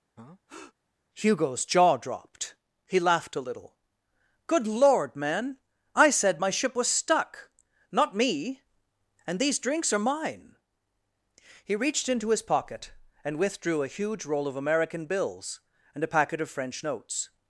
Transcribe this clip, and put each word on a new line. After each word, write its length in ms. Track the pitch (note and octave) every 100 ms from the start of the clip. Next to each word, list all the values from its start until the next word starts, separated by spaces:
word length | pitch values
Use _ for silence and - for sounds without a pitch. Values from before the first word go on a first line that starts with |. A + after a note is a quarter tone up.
| _ - A#2+ F#3 _ - - _ _ _ _
Hugo's 500 | - G#3+ G3+ D3+ B2+
jaw 320 | - F3+ F3+ C3
dropped. 580 | B2+ G#2 - _ - - _ _ _
He 120 | F#3
laughed 380 | F3 E3+ - D3
a 40 |
little. 360 | B2+ A#2 F#2+ _ _ _ _ _ _ _ -
"Good 200 | E4 A3
lord, 480 | G#3+ C#4+ A#3 C#3
man, 440 | C#3+ D3 F3 B3+ C4+ _ _ _
I 140 | - G3+
said 300 | - G3 F3+
my 100 | F#3+
ship 260 | F#3+ C4
was 140 | B3 A#3+
stuck. 600 | - - D#4 - - - _ _ _ _
Not 260 | G3+ D4 G3
me. 460 | B3+ D3+ F#3+ C4 _ _ _ _ _ _ -
And 120 | F#3
these 200 | C#4+ -
drinks 340 | A#3 D#4 -
are 180 | G#3 A3
mine." 460 | D4+ D4+ G2+ D2 _ _ _ _ _ _ _ _ _ - -
He 100 | -
reached 340 | G3+ C#4 - -
into 220 | B3 G#3
his 120 | G#3+
pocket 500 | - D3 - A2+ - - - _
and 160 | C#3+ D3+
withdrew 440 | G3 - F3 D#3
a 120 | C3+
huge 300 | - G#3 A3
roll 220 | C#3+ D3 C#3+
of 100 | C3+
American 480 | C#3+ D#3+ D#3+ E3+
bills 560 | D#3 F#3+ C3+ F#2 - - _ _ _
and 80 | D3
a 100 | D#3
packet 280 | D#3+ D3 D#3+
of 100 | D3+
French 340 | - C3 -
notes. 480 | D#3 A2+ - - - _